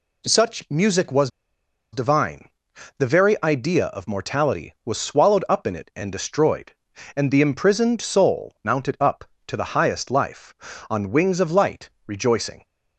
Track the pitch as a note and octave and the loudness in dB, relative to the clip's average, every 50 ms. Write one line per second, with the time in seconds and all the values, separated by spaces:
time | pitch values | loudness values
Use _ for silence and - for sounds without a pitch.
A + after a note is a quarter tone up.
0 | _ _ _ _ - - - A3 A3+ A3 - - - _ C#3+ D#3 G3 A3 F3 F#3 | _ _ _ _ -4 0 2 2 2 0 -2 -16 -10 _ 0 2 2 2 2 0
1 | D#3+ - B2+ C#3 C#3+ B2+ _ _ _ _ _ _ _ _ _ _ _ _ - A#2+ | -2 0 0 0 0 0 _ _ _ _ _ _ _ _ _ _ _ _ -8 -4
2 | A#2+ B2+ D3+ D#3 B2+ E2+ D2 C#2 - _ _ _ _ _ _ - - - _ _ | 0 2 2 2 2 -2 -6 -14 -20 _ _ _ _ _ _ -20 -20 -20 _ _
3 | C#3 A#2+ C#3+ F3+ F#3+ G#3 G#3+ - - D#3+ D#3 C3 A2+ D#3+ F#3 C#3+ F#2+ - - G2 | -2 2 4 4 4 4 2 2 0 0 0 0 -2 0 0 0 0 -2 -6 -10
4 | F2+ - G#2 G2 - - - C#3 D#3 C#3 G#2 E2+ D2 - _ _ _ A#2 G#2+ - | -8 -6 -8 -6 -6 -4 -2 0 0 0 0 -4 -8 -14 _ _ _ -8 -6 -6
5 | - - - C#3+ D#3+ G3+ G#3 F#3+ - - F#3 - _ G#2+ F2+ D#2 - _ _ - | -8 -2 2 4 4 6 4 2 2 0 -2 0 _ -6 -6 -6 -12 _ _ -10
6 | G2+ G2+ F#2 F#2+ - - - C#3+ D#3 C#3+ F2+ C#2 - - _ _ _ _ _ - | -10 -8 -8 -8 -10 -6 0 0 2 2 0 -2 -8 -18 _ _ _ _ _ -20
7 | - - - C#3+ C#3+ C3+ C#3 C#3 D3 D3 C3 - - F#3+ G#3 G#3 A#3 A#3 A#3+ G#3 | -20 -10 -4 -2 0 2 4 4 4 2 0 2 2 2 2 2 0 0 0 -2
8 | - - - G3+ F#3 C3+ F2 - G#1 - _ _ - G#2 A#2+ C#3 C3 C#3+ B2+ _ | -6 -2 2 2 4 4 2 -2 -8 -14 _ _ -4 -2 -2 -2 -2 -6 -2 _
9 | C#3 C3+ - _ - _ _ _ _ - - G#2+ F#2+ - - D3 E3 C3+ F#2 - | 0 0 0 _ -16 _ _ _ _ -10 -6 -6 -6 -2 0 0 0 0 -2 -4
10 | - - A#2+ C3+ A2+ - - - - - _ _ - - - - - - A2 G#2 | -6 -2 0 -2 -2 -2 -8 -18 -20 -20 _ _ -20 -20 -18 -18 -8 -4 -4 -4
11 | G2+ F#2+ G#2+ D3+ F3+ F#3+ F#3 E3+ F#3 D#3 E3 G3 F#3+ A2 - - - - _ _ | -2 0 0 2 2 2 0 0 -2 0 2 2 0 0 -4 -10 -20 -20 _ _
12 | _ - G#2 F#2+ - B2 A#2 G#2 - - - - _ _ _ _ _ _ _ | _ -12 -10 -2 0 0 0 0 -2 -8 -12 -16 _ _ _ _ _ _ _